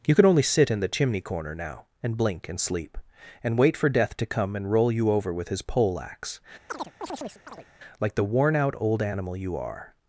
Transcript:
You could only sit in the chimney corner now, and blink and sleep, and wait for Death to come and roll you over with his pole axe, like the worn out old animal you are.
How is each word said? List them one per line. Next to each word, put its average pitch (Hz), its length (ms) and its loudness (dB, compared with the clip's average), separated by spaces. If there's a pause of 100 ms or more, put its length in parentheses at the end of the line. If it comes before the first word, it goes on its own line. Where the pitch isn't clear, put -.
You 151 100 4
could 196 120 8
only 175 180 8
sit - 280 4
in 107 80 -2
the 95 80 0
chimney 113 340 0
corner 80 340 -8
now, 80 300 -10 (160)
and 113 160 -4
blink 107 300 -2
and 92 120 -8
sleep, - 380 -6 (460)
and 117 160 0
wait 147 160 6
for 156 140 2
Death 117 280 2
to 117 80 -2
come 101 300 -2
and 98 160 -4
roll 117 200 4
you 113 200 2
over 101 220 0
with 87 160 -6
his 98 120 -4
pole 95 400 0
axe, - 400 -14 (1600)
like 104 140 -2
the 104 100 2
worn 135 320 2
out 139 220 0
old 110 240 0
animal 98 340 -4
you 92 200 -6
are. 58 380 -10 (160)